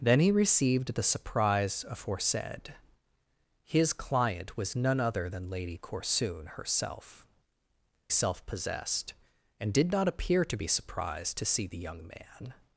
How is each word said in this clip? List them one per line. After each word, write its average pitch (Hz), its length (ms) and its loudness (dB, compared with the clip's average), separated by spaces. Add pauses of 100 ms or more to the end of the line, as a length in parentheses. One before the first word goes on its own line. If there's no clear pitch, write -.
Then 123 180 8
he 180 120 6
received 131 640 4
the 110 80 0
surprise 101 840 2
aforesaid. - 840 -4 (880)
His 156 300 4
client 110 640 0
was 104 180 -2
none 131 240 2
other 107 300 0
than 90 200 -6
Lady 90 280 -4
Corsoon 87 720 -4
herself. - 800 -6 (800)
Self - 380 -2
possessed, - 680 -6 (460)
and 107 140 -2
did 160 180 4
not 196 160 2
appear 175 380 2
to - 120 -4
be 92 120 -4
surprised - 680 -4
to - 80 -4
see 104 220 -2
the 92 100 -10
young 82 300 -10
man. - 460 -14 (240)